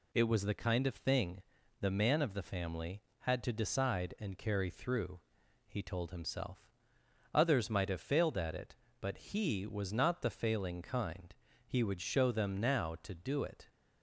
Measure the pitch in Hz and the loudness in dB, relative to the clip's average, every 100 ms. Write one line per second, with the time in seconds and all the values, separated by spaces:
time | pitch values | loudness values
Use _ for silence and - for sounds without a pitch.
0 | _ - 117 113 101 101 120 117 135 - | _ 0 4 2 2 0 2 2 0 -2
1 | - 135 87 95 - _ _ _ 98 98 | 2 2 2 -4 -14 _ _ _ 0 4
2 | 107 156 127 98 - 92 85 82 85 98 | 4 4 2 -2 -4 -4 -2 -2 -4 -6
3 | _ _ - 127 123 110 107 - 135 98 | _ _ -2 0 0 -2 0 0 2 0
4 | 90 - 104 95 113 101 92 - - 123 | -2 -4 -8 -4 0 0 0 -4 -2 -2
5 | 87 90 _ _ _ _ _ 104 - 90 | -2 -8 _ _ _ _ _ -6 -4 -4
6 | 85 87 82 85 85 90 - _ _ _ | -4 -4 -6 -6 -8 -10 -20 _ _ _
7 | _ _ _ 135 165 135 110 107 98 92 | _ _ _ 2 4 4 4 2 2 -2
8 | - 143 170 104 80 82 - - _ _ | 2 2 2 0 -2 -4 -10 -18 _ _
9 | 98 98 - 202 202 98 104 101 95 110 | -6 -6 -6 -2 0 0 -2 -4 -2 2
10 | 151 170 120 - 113 110 92 87 - 127 | 2 2 -4 0 0 0 0 -4 -4 -2
11 | 95 - 87 - _ _ _ 127 107 95 | -2 -6 -14 -20 _ _ _ 0 0 0
12 | - 139 127 110 101 98 120 135 82 82 | 0 2 4 2 0 0 0 0 -2 -6
13 | - 85 120 143 92 - - _ _ _ | -8 -8 -4 -2 -2 -6 -20 _ _ _